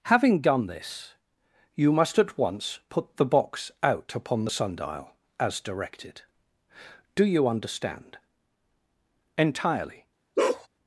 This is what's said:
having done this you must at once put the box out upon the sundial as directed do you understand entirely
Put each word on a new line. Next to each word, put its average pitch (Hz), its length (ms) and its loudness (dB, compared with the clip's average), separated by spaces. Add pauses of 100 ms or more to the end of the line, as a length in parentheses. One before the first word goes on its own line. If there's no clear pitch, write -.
having 233 360 4
done 131 240 2
this - 480 -14 (640)
you 147 160 4
must 156 260 2
at - 200 2
once 104 420 -4 (100)
put - 280 -4
the 147 80 4
box - 460 0 (120)
out - 320 -2
upon 113 300 -2
the 110 80 -4
sundial 78 640 -6 (260)
as 113 200 -2
directed - 640 -10 (920)
do 202 100 4
you 160 220 2
understand 107 720 -6 (1200)
entirely 143 680 -2 (800)